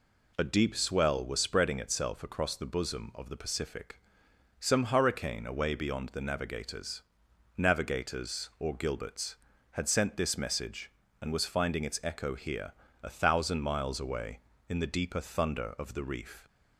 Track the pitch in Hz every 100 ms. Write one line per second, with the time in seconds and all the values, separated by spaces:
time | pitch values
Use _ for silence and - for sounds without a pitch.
0 | _ _ _ - 73 101 113 - - 92
1 | 78 67 64 69 - 95 87 67 57 -
2 | 65 - - - 76 - 67 87 82 65
3 | 57 - 67 71 - - 80 - - -
4 | _ _ _ _ _ _ - 131 120 131
5 | 131 - 76 57 57 67 76 73 71 67
6 | 65 65 69 69 67 60 53 50 - -
7 | _ _ _ _ _ - 90 85 73 67
8 | 62 64 60 - - _ 78 67 78 67
9 | - - - - _ _ _ - 78 -
10 | 101 - 87 - 65 - 58 - - _
11 | _ _ 78 78 - 87 87 80 73 -
12 | 82 - 71 64 - 62 50 - - _
13 | - - 82 85 80 82 73 73 67 65
14 | 65 62 55 - _ _ _ 87 80 87
15 | 90 87 - - 80 65 57 - 69 71
16 | 69 64 58 - - _ _